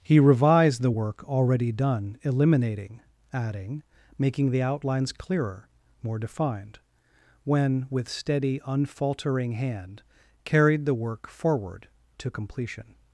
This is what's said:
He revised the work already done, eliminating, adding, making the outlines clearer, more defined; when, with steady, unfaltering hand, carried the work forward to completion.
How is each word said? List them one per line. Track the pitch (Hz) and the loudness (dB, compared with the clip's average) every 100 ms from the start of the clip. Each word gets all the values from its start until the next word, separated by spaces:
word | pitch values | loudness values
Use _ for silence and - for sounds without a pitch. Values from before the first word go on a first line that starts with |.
He | - 151 | 6 8
revised | 139 123 147 165 165 120 | 8 6 6 6 4 2
the | 123 | 0
work | 110 107 - - | 0 -4 -8 -4
already | 135 127 127 120 | 0 2 2 0
done, | 110 135 117 101 104 | -2 -2 -2 -4 -6
eliminating, | 147 127 151 147 120 104 101 113 _ _ _ | -4 2 4 4 2 -4 -10 -18 _ _ _
adding, | 131 113 101 95 147 _ _ _ - | -6 -4 -6 -10 -12 _ _ _ -2
making | 135 135 139 | -2 2 0
the | 131 | 2
outlines | 127 143 139 131 131 | -2 -2 -2 -2 -2
clearer, | - - 185 110 95 _ _ _ _ | -6 -6 -4 -4 -8 _ _ _ _
more | 113 113 | -8 -6
defined; | 110 - 151 104 101 - _ _ _ _ _ _ | -8 -4 -4 -4 -12 -20 _ _ _ _ _ _
when, | 135 143 139 131 131 | -2 0 2 0 -2
with | 131 117 | -6 -6
steady, | - - 143 135 135 - | -8 -2 -2 0 -4 -4
unfaltering | 135 139 - 139 135 147 131 123 | -2 -2 -2 -4 -2 -4 -2 -4
hand, | 113 131 107 92 104 _ _ _ _ | -4 -6 -6 -12 -18 _ _ _ _
carried | - 156 151 151 147 | 2 4 6 4 -2
the | |
work | 120 117 113 - | -2 -4 -8 -14
forward | - 165 139 95 92 - _ _ - | -4 0 0 -4 -14 -20 _ _ -12
to | 131 | -10
completion. | - 104 - 120 - - _ _ | -8 -8 -8 -10 -12 -18 _ _